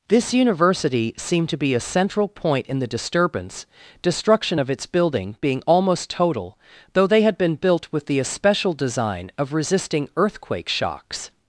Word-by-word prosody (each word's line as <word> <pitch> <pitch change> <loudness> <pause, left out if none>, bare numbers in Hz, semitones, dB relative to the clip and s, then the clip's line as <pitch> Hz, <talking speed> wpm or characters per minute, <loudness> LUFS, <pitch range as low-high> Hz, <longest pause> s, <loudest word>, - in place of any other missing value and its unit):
This 230 +4 +3
university 170 - +2
seemed 170 -2 -1
to 165 - -2
be 140 -4 0
a 120 - +1
central 195 - 0
point 155 - -2
in 135 +1 -3
the 125 - -3
disturbance, 115 - -2 0.4
destruction 180 0 +2
of 140 -1 -1
its 135 - -5
building 155 - -1
being 135 -4 -1
almost 180 +2 +3
total, 160 - -2 0.3
though 190 +1 +5
they 215 +2 +5
had 220 -4 +3
been 170 -3 +1
built 175 +2 0
with 150 -1 -4
the 140 -2 0
especial 200 +7 +1
design 115 - -4
of 145 0 -3
resisting 160 -2 -1
earthquake 210 0 -2
shocks. - - -4
165 Hz, 160 wpm, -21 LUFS, 135-185 Hz, 0.4 s, though